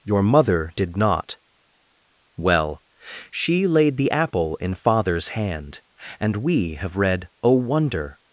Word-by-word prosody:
your 100 -1 +1
mother 100 - +3
did 95 -3 -3
not 105 -1 0 1.0
well: 80 -4 +1 0.5
She 180 +4 +1
laid 155 -5 +3
the 140 - +1
apple 145 - -1
in 90 +1 -5
father's 95 -4 +1
hand, 80 -10 -6 0.4
And 105 0 -1
we 105 - -1
have 95 +2 -8
read, 95 -2 0
O 120 - +6
wonder! 125 - -1
100 Hz, 130 wpm, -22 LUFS, 85-130 Hz, 1.0 s, O